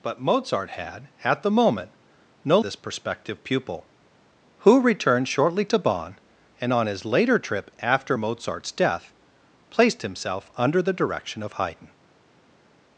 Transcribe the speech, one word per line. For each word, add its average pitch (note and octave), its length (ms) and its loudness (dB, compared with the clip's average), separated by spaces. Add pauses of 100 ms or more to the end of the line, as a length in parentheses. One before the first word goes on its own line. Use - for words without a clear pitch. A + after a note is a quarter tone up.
But - 180 -8
Mozart C3 520 -2
had, F#2 380 -12 (140)
at C3 200 0
the G3+ 80 0
moment, F#3+ 400 2 (520)
no D#3 160 4
this G#2 180 -4
prospective - 680 -8
pupil, A2+ 460 -6 (680)
who B3 220 8
returned C#3+ 460 2
shortly E3+ 380 0
to G#3 140 0
Bonn F2+ 400 -2 (420)
and B2 100 -2
on A#2 160 2
his G2+ 180 -6
later F#3+ 340 2
trip - 400 -6
after - 380 0
Mozart's G#2+ 560 -6
death G#2+ 420 -2 (560)
placed - 320 2
himself F#2+ 540 -8
under D3+ 260 0
the F#3 120 -2
direction A2+ 480 -4
of G#2 120 -10
Haydn. E2+ 400 -8 (1040)